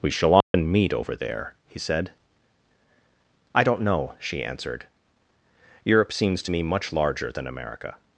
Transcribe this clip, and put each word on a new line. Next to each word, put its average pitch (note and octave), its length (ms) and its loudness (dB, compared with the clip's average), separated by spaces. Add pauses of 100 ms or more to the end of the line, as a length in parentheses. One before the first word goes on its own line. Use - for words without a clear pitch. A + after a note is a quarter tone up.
"We D#2 80 0
shall E2 240 4
often F2 380 4
meet G2 240 4
over A#1 200 -4
there," A1+ 380 -8 (140)
he - 100 -16
said. D#2+ 320 -2 (1400)
"I B2+ 100 4
don't B2 180 2
know," F#2+ 380 0
she - 240 -8
answered. B1 440 -10 (960)
"Europe G#2+ 280 4
seems F#2 320 2
to - 80 -4
me E2+ 140 0
much E2+ 300 -2
larger C#2+ 400 0
than C2 140 -8
America." B1 500 -10 (200)